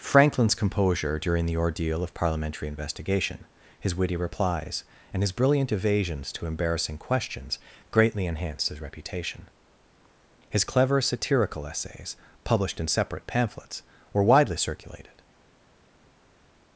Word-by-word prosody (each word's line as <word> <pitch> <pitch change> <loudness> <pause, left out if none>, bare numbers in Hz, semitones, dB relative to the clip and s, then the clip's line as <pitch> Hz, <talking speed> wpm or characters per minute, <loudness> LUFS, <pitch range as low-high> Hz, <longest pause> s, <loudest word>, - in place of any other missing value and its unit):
Franklin's 140 -6 +6
composure 95 -8 +1
during 85 0 0
the 85 0 -1
ordeal 80 0 -1
of 90 - -7
Parliamentary 80 -2 -2
investigation, 75 +6 -3 0.3
his 95 -3 -2
witty 90 -1 0
replies, 85 -2 -2 0.3
and 95 - -1
his 100 -2 +2
brilliant 135 +5 +2
evasions 100 -9 0
to 85 - -6
embarrassing 80 -1 -1
questions 130 +8 -3 0.3
greatly 110 -3 +4
enhanced 80 -2 -2
his 75 - -11
reputation. 85 +4 -7 1.0
His - - +3
clever 130 +2 +3
satirical 75 - +1
essays, - - -7 0.3
published - - 0
in 80 - -3
separate 80 - 0
pamphlets, 120 -3 -3 0.3
were 100 - +3
widely 135 +7 +6
circulated. - - -5
90 Hz, 120 wpm, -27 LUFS, 80-105 Hz, 1.0 s, Franklin's